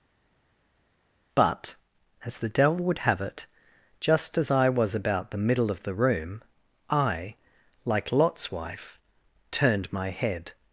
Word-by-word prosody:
But, - - +2 0.5
as 120 0 +4
the 115 - -3
devil 140 +9 +4
would 180 -1 0
have 110 -5 +1
it, 100 - -8 0.5
just 160 +1 +3
as 155 -4 +3
I 130 -1 +5
was 115 -5 +1
about 100 -3 -2
the 105 - -7
middle 115 +1 +1
of 100 - -7
the 100 - -5
room, 110 -5 0 0.5
I, - - 0 0.5
like - - -1
Lot's - - +2
wife, - - -10 0.5
turned 100 -2 +2
my 95 -1 -3
head! 95 -3 -5
110 Hz, 135 wpm, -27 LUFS, 100-130 Hz, 0.5 s, I